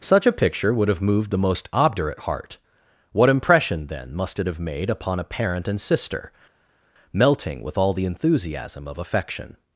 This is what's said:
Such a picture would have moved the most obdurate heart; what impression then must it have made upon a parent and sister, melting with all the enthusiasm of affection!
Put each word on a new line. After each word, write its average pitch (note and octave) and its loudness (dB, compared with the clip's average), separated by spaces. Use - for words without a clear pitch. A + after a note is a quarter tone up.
Such G3 4
a D#3+ 6
picture G2 0
would G#2+ 2
have F#2 0
moved G2+ 2
the G2 0
most G2 0
obdurate G2+ 0
heart; - -6
what A#2+ 6
impression C3+ 2
then C2+ -10
must F2+ -4
it F#2 -2
have E2 -4
made E2 -4
upon F#2 -2
a F2 -6
parent F2+ -4
and G2+ -2
sister, - -2
melting F#2 2
with B1+ -6
all F#2+ 2
the F#2 0
enthusiasm E2+ -2
of C#2+ -10
affection! - -6